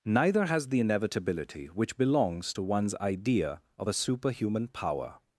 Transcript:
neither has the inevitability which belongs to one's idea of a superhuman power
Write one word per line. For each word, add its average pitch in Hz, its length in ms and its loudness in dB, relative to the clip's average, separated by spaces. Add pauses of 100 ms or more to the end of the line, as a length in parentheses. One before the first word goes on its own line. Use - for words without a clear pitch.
neither 175 420 4
has 160 240 0
the 131 100 2
inevitability 98 880 0
which 92 280 -2
belongs 127 600 0
to 101 100 -4
one's 104 380 0
idea 98 600 0 (180)
of 101 100 -2
a 104 60 0
superhuman 117 720 -2
power 71 520 -6 (200)